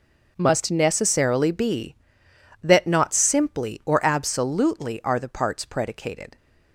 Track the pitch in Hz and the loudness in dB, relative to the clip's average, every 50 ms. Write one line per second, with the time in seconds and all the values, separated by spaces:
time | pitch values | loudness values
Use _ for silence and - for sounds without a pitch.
0 | _ _ _ _ _ _ _ - 180 - 160 - - - 175 160 156 160 160 - | _ _ _ _ _ _ _ 0 2 2 2 2 0 -2 0 2 2 2 2 0
1 | 220 - - 160 139 123 123 131 135 156 170 - 233 233 180 117 113 - - _ | 0 0 0 2 2 2 2 2 0 0 0 -2 -2 -2 -2 -4 -6 -10 -16 _
2 | _ _ _ _ _ _ _ _ _ _ - _ - 156 180 - - 170 170 165 | _ _ _ _ _ _ _ _ _ _ -20 _ 4 4 4 6 6 2 2 2
3 | 147 - - - - - - 285 302 294 _ 143 120 110 107 - _ - 151 - | 2 2 2 0 0 2 2 2 0 0 _ -6 -6 -6 -8 -8 _ 0 0 2
4 | - 151 147 147 139 - - - 123 131 147 180 262 330 - - 147 123 113 107 | 4 2 0 0 -2 -4 -2 -2 -2 -2 0 0 0 0 0 -2 -8 -8 -8 -6
5 | - - 127 123 131 123 - - 131 107 - - - _ - 135 113 107 - - | -2 -2 -2 -2 -4 -8 -4 -2 -2 -2 -2 -6 -12 _ -4 -4 -4 -4 -6 -10
6 | - 107 87 - - - - _ _ _ _ _ _ _ | -10 -10 -10 -10 -14 -18 -20 _ _ _ _ _ _ _